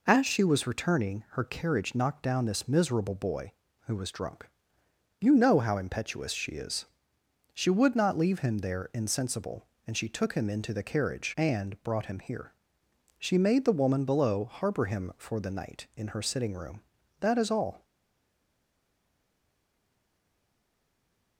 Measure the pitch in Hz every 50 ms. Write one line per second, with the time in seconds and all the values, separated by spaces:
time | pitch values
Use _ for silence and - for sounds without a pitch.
0 | _ - 214 262 269 - - - 202 175 147 131 - 127 117 - - 170 175 143
1 | 107 98 95 107 - _ - - 117 - - - - 170 151 107 92 - - 120
2 | 123 139 - - - 131 127 131 123 110 101 - - - 135 165 180 139 123 113
3 | 98 98 98 95 - 95 78 67 65 - _ _ _ _ _ _ _ - 113 95
4 | 95 - - - 92 - - _ - _ _ _ _ _ _ _ _ _ _ _
5 | _ _ _ _ 190 247 302 240 240 269 214 147 113 110 104 98 92 90 - -
6 | 110 - - - 69 - - - - - 78 73 - - - - - _ _ _
7 | _ _ _ _ _ _ _ _ _ _ _ - - 185 185 202 262 277 240 240
8 | 208 196 - - 160 185 196 175 - 123 110 104 95 95 92 92 92 - - 113
9 | 107 104 - - 131 120 - 113 92 - - 110 - _ _ _ _ - 113 -
10 | 113 113 - - 220 - - 151 113 101 104 107 107 - 107 101 98 - - 151
11 | 127 92 67 - - 151 - - 160 156 127 104 98 98 101 - _ 117 113 110
12 | - - 95 95 - - 123 - - - _ _ _ _ _ _ _ _ _ _
13 | _ _ _ _ - - 185 180 185 202 240 269 262 254 208 143 135 131 135 135
14 | 135 131 135 151 147 113 101 101 107 - - - - 202 202 - 120 95 107 101
15 | 92 90 - _ - - 113 110 98 95 95 95 - - - - - _ _ -
16 | 107 104 - 113 101 - - 131 123 107 95 90 85 65 - 107 _ _ _ _
17 | _ _ _ _ - 208 240 240 226 208 220 220 170 98 - - _ _ _ _
18 | _ _ _ _ _ _ _ _ _ _ _ _ _ _ _ _ _ _ _ _
19 | _ _ _ _ _ _ _ _ _ _ _ _ _ _ _ _ _ _ _ _
20 | _ _ _ _ _ _ _ _ _ _ _ _ _ _ _ _ _ _ _ _
21 | _ _ _ _ _ _ _